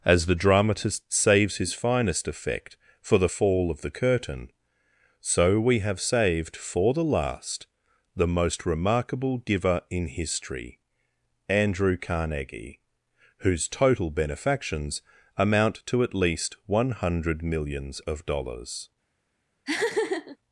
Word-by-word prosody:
As 85 -1 +6
the 90 +1 +3
dramatist 100 +2 +2
saves 100 -1 +6
his 90 -4 -1
finest 120 -1 0
effect - - -6 0.3
for - - +4
the - - +3
fall 95 -4 +1
of 75 -2 -5
the - - -6
curtain, 120 - -1 0.7
so 95 +5 +4
we 120 +1 +4
have 100 -2 -3
saved 85 -10 +1
for 90 +8 +1
the 165 - 0
last 155 - -2 0.5
the 85 - +2
most 85 -1 0
remarkable 120 - 0
giver 95 -4 +1
in 90 -2 -4
history - - -6 0.7
Andrew 100 -2 +2
Carnegie, 80 -7 -6 0.6
whose 85 -3 +1
total 120 - +2
benefactions 75 - -3 0.3
amount 105 +2 +3
to 125 0 +2
at 120 - -2
least 90 -4 0
one 115 +6 +2
hundred 85 -6 -2
millions 75 -5 -5
of 75 -1 -7
dollars. - - -6
95 Hz, 115 wpm, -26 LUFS, 80-110 Hz, 0.7 s, As